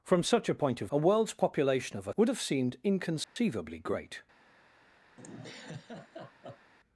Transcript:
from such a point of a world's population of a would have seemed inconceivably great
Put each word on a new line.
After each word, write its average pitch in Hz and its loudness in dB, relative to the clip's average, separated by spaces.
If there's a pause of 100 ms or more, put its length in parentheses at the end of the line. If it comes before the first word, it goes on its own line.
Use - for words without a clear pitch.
from 175 4
such - 2
a 170 2
point 127 0
of 107 -4
a 143 2
world's 175 4
population 135 0
of 98 -8
a 101 -4
would 226 6
have 240 -2
seemed 127 0
inconceivably 156 -2
great - -6 (2750)